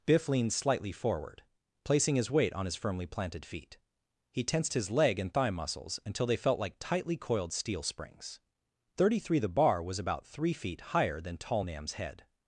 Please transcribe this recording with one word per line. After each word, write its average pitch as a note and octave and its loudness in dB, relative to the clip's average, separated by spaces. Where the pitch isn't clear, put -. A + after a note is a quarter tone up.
Biff D#3 4
leaned B2 2
slightly G#2 0
forward, F2 -2
placing C#3+ 4
his A#2+ 2
weight C3+ 4
on F#2+ -4
his F2 -2
firmly F2+ -4
planted E2+ -6
feet. - -12
He B2+ -2
tensed D#3+ 0
his G#2 0
leg A2+ 4
and F#2 -4
thigh C3+ 2
muscles - -6
until G#2 -2
they A#2+ 2
felt - 2
like G2 -6
tightly E3+ -2
coiled F#2 0
steel F2 -4
springs. - -10
Thirty G#3+ 4
three D#3+ 2
The G#2 2
bar F#2+ 4
was F#2 -4
about F2 -4
three E3 -2
feet F2 -4
higher A2 0
than F2 -8
tall G#2+ -2
Nam's D2+ -6
head. - -8